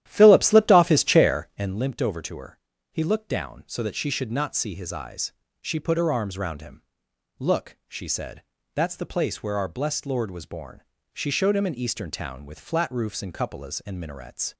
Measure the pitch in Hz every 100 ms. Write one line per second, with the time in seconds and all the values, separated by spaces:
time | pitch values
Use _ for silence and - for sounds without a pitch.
0 | _ - 214 185 - 214 - 185 170 151
1 | - 170 95 71 - - 98 98 135 -
2 | 123 82 - 76 67 _ _ _ _ -
3 | 160 220 _ 107 67 57 - - 110 -
4 | 143 - 117 127 147 - 110 90 85 85
5 | 62 52 - _ _ _ - 156 - 165
6 | 170 123 104 92 90 76 78 - _ _
7 | _ _ _ _ 135 147 - _ _ -
8 | 82 - 69 - _ _ _ - 175 -
9 | 180 180 135 - 107 104 95 120 147 -
10 | 135 131 107 90 78 85 69 - _ _
11 | _ - 147 - 196 202 196 127 120 -
12 | 87 - 76 65 71 76 - 165 165 123
13 | 110 - 98 - 120 78 71 - - 92
14 | 80 69 62 - -